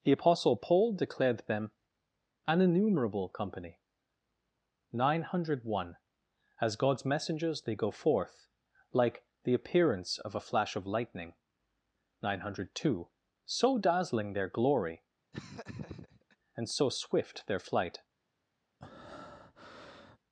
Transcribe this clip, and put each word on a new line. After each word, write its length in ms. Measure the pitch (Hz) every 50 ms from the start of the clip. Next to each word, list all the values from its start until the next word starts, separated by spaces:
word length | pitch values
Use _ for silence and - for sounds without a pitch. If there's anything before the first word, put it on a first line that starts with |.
| _
The 80 | 143
apostle 460 | 139 - - 170 170 - - 156 123
Paul 380 | - - - 175 180 220 240
declared 500 | 208 175 147 - - - 135 127 120 104 - -
them 240 | 110 107 107 107 _ _ _ _ _ _ _ _ _ _ _ _ _ _ _
"an 160 | - 160 180
innumerable 680 | 185 180 165 180 214 220 196 147 123 101 98 101 92 90
company."(nine 1900 | - - 104 92 - 95 87 85 85 _ _ _ _ _ _ _ _ _ _ _ _ _ _ _ _ _ _ _ _ _ _ _ - 117 127 143 156 165
hundred 420 | 160 - - 180 165 156 147 127 113
one) 320 | 113 104 95 90 87 85 _ _ _ _ _ _ _ _ _ _ _ _ -
As 140 | 117 113 104
God's 280 | - 139 135 139 - -
messengers 580 | 135 139 151 - - 165 151 165 165 156 -
they 120 | _ 120 110
go 160 | 101 113 104
forth, 580 | - - - 160 135 101 90 - - - _ _ _ _ _ _ _ _ _ _
like 340 | - 127 123 117 - - _ _ _ _
"the 120 | _ 123 123
appearance 640 | 120 - - - 180 175 151 107 90 92 - - -
of 160 | - - -
a 40 | 104
flash 360 | - - - 113 104 - -
of 100 | 107 90
lightning,"(nine 1500 | 98 101 117 123 - _ 92 85 82 - _ _ _ _ _ _ _ _ _ _ _ _ _ _ _ _ _ - 104 101 92
hundred 340 | 95 104 98 101 98 - _
two) 320 | - - 160 113 85 85 _ _ _ _ _ _ _ _
so 360 | - - - - 262 269 233
dazzling 560 | 196 - 170 185 180 - - 110 104 101 95
their 160 | 101 95 87
glory, 520 | - 117 117 139 147 123 92 82 82 - _ _ _ _ _ _ - - - - - - - - - - - - - - - _ _ _ _ _ _ _ _ _ _
and 140 | - 117 -
so 180 | - - 147
swift 600 | 123 - - - - - 160 - - - - -
their 120 | - 104 87
flight. 440 | - - - 110 95 85 - - _ _ _ _ _ _ _ _ _ _ _ _ _ _ _ _ - - - - - - - - - - - - - - _ - - - - - - - - - - - - _ _ _